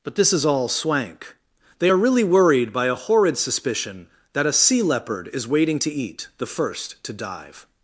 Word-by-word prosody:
But - - -11
this 200 -1 +4
is 160 -4 0
all 135 -5 +1
swank: 140 - -4 0.4
they 180 +2 +2
are 190 - +5
really 240 +4 +3
worried 165 - +3
by 125 0 -1
a 125 - +1
horrid 200 - +1
suspicion 95 -6 -3 0.2
that 145 +1 -1
a 150 - 0
sea 250 - +5
leopard 160 -8 -3
is 130 -4 -5
waiting 150 +3 0
to 155 - -2
eat 135 -7 -8
the - - -6
first - - -7
to - - -8
dive. - - -13
150 Hz, 190 wpm, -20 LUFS, 125-185 Hz, 0.4 s, are